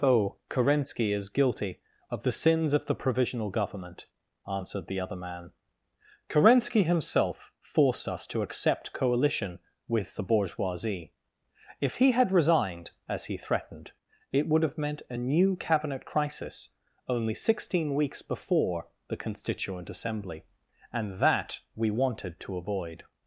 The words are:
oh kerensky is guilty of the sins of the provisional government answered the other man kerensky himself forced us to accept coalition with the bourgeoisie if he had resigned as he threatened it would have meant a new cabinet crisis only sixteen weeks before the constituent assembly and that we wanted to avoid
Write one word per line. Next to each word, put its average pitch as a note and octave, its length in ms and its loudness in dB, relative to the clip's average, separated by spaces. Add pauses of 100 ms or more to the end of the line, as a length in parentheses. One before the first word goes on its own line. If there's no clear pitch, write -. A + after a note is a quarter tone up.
oh A#2+ 340 4 (120)
kerensky B2+ 640 2
is G2+ 160 -2
guilty B2 500 0 (300)
of A#2 140 -6
the B2+ 80 2
sins D#3+ 420 4
of D3 140 0
the B2+ 80 2
provisional A#2 560 0
government F#2 560 -4 (420)
answered G2 380 -4
the F#2+ 120 -2
other F#2 160 -4
man F2 360 -8 (760)
kerensky G#3+ 560 6
himself D3+ 760 0
forced - 480 2
us F#2 200 -4
to A2+ 140 -2
accept - 520 0
coalition B2 680 0 (280)
with A2+ 300 -2
the A2 60 -4
bourgeoisie F#2+ 920 -2 (680)
if - 160 -2
he C4 140 4
had A3+ 200 2
resigned C3+ 600 2 (180)
as G2+ 160 -2
he G2+ 100 -4
threatened - 560 -6 (400)
it D3+ 160 0
would D#3 140 2
have D#3 160 -2
meant D3 320 -4
a B2 80 -4
new D#3+ 400 2
cabinet D3 480 -2
crisis - 680 -4 (380)
only A2+ 260 0
sixteen D#3 600 0
weeks D3 260 -2
before A2+ 640 0 (220)
the A2 80 -4
constituent G2+ 720 -6
assembly G2 540 -6 (480)
and G#2 260 -4
that B2+ 440 0 (120)
we A2 160 0
wanted A2+ 480 -2
to - 180 -8
avoid F2+ 460 -6 (240)